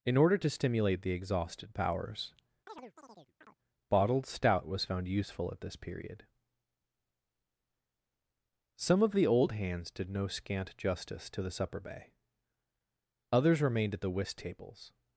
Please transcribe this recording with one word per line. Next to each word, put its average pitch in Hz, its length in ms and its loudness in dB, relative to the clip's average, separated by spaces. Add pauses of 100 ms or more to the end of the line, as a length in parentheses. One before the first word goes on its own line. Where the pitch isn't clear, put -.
In 123 140 2
order 175 200 6
to 160 120 0
stimulate 107 540 2
the 92 80 0
exhausted 90 600 -4
powers, 90 600 -4 (1600)
bottled 110 360 4
stout 95 400 4
was 90 200 -4
found 92 220 -2
useful 95 440 -2
at 95 100 -12
this 95 140 -10
period. - 500 -12 (2500)
Some 190 280 2
of 214 80 2
the 190 160 4
old 123 240 4
hands 90 400 -4
did 92 180 -8
no 98 180 -2
scant - 500 -6
justice 92 540 -4
to - 100 -6
the 92 100 -4
supper; - 280 -6
bay - 340 -12 (1160)
others 143 300 4
remained 113 320 2
at - 80 -6
the 98 80 0
whist 92 280 -2
tables. - 560 -14 (240)